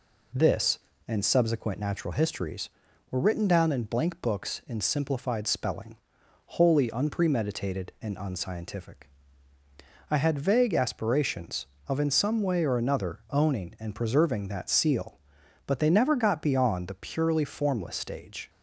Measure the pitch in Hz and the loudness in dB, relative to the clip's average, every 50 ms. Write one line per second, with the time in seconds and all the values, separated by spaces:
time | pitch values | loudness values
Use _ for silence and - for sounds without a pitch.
0 | _ _ _ _ _ _ - 131 156 147 92 - - - - - _ _ _ _ | _ _ _ _ _ _ 0 4 4 4 4 4 0 -2 -2 -4 _ _ _ _
1 | _ - 110 104 95 - - 131 117 113 113 - - - - - 101 101 98 - | _ -4 -2 0 0 4 4 4 2 2 -2 -2 -2 -6 -4 -2 -2 -4 -4 -4
2 | - 92 85 104 160 - - - 90 78 - - - - _ _ _ _ _ _ | -6 -6 0 0 0 -2 0 -4 -6 -6 -4 -8 -10 -12 _ _ _ _ _ _
3 | _ _ - 131 143 208 - - 214 185 175 170 165 160 147 123 113 - - 120 | _ _ -4 0 0 0 0 2 2 4 4 4 4 2 0 -2 -2 -2 -2 0
4 | 147 175 - _ - 120 104 98 - - - - _ - 123 110 - - - 147 | 0 -2 -4 _ -2 -2 -2 -2 -4 -8 -10 -10 _ -6 -4 -2 0 0 0 0
5 | 143 - 143 127 - 127 117 110 104 - - - - 104 85 - - 113 - _ | -2 -2 -4 -4 -2 -4 -4 -2 -2 -2 -4 -2 -2 -4 -4 -4 -8 -12 -16 _
6 | _ _ _ _ _ _ _ _ _ _ - - 170 170 160 151 127 113 - 120 | _ _ _ _ _ _ _ _ _ _ 2 4 6 6 6 4 4 2 0 -2
7 | 139 151 - - 170 160 139 117 104 104 - - - 98 92 95 92 - - _ | -2 -2 0 0 2 2 2 2 0 -2 -4 -4 -4 -2 -2 -4 -6 -8 -12 _
8 | - 107 98 - 98 95 90 - - 95 90 85 85 - - 95 - - 78 _ | -6 -6 -6 -4 -4 -4 -4 -4 -4 -6 -6 -6 -8 -8 -8 -8 -10 -10 -20 _
9 | - _ - _ _ _ _ _ _ _ _ _ _ _ _ - - - - - | -20 _ -20 _ _ _ _ _ _ _ _ _ _ _ _ -20 -20 -20 -20 -20
10 | - _ 156 139 135 165 156 143 143 185 214 247 247 226 180 135 127 - - - | -4 _ 0 2 2 0 0 0 0 2 4 4 2 2 2 2 0 0 -2 -2
11 | 113 113 123 147 143 - - - 82 - - - - - _ _ _ - 135 135 | 0 2 2 2 2 0 -4 -6 -8 -8 -8 -8 -8 -10 _ _ _ -4 -2 0
12 | 147 143 135 - - 208 233 226 202 185 180 175 165 143 127 120 117 131 143 123 | 0 2 2 2 2 2 0 0 0 0 0 0 2 2 2 2 2 2 0 0
13 | 101 87 - - _ - - 143 156 156 139 107 90 85 - - 110 110 101 - | 0 -4 -6 -8 _ -2 2 2 2 2 2 0 -4 -6 -10 -8 -8 -8 -4 -2
14 | 120 110 117 147 170 156 127 104 101 92 101 92 - - - - - 156 139 98 | -2 2 4 2 2 2 0 -4 -4 -4 -6 -6 -2 0 0 2 4 2 2 0
15 | - - _ _ _ _ _ _ _ _ _ _ _ - 139 - 151 156 170 202 | -2 -6 _ _ _ _ _ _ _ _ _ _ _ -4 0 2 4 4 4 4
16 | 254 285 302 247 233 208 170 147 - 156 131 131 131 117 95 90 90 90 98 _ | 4 4 2 2 2 2 0 2 0 2 4 4 4 4 2 0 -2 -6 -8 _
17 | - - - 160 165 165 160 160 147 - - - 147 143 135 107 87 - - - | -12 -8 -2 0 0 2 2 0 0 -2 -2 -2 0 0 0 0 -4 -6 -6 -8
18 | - - 87 80 85 - - - - - _ _ | -6 -8 -8 -10 -10 -12 -12 -12 -12 -12 _ _